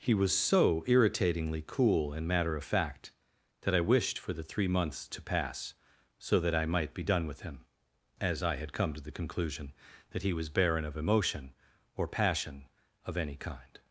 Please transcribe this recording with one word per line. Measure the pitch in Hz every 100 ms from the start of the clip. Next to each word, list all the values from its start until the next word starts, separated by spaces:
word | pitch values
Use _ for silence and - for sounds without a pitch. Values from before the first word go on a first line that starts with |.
He | -
was | 104 98
so | - - 190 117 82 98
irritatingly | 123 107 - 90 82 80 80 -
cool | - 120 87 73
and | 76 80
matter | 90 82
of | 78
fact | - 98 80 - - _ _ _ _ _
that | -
I | 90
wished | 85 123 -
for | - -
the | 80
three | 78 - 95
months | 92 82 - -
to | -
pass | - 87 65 - - - _ _ _ _
so | - 98
that | 85
I | 80 80
might | 87 76
be | -
done | 85 90
with | 80 71
him, | 82 69 - _ _ _ _ _
as | 95 78
I | 85 69
had | 76
come | - 87
to | 73
the | 71
conclusion | - 82 - 82 - 69 - - - _
that | 92
he | 98
was | 82 80
barren | 95 90 80
of | 78 73
emotion | 80 110 98 76 67 - _ _ _
or | - 82
passion | - 101 87 80 69 69 _ _ _ -
of | 85
any | 78
kind. | 69 90 69 - - _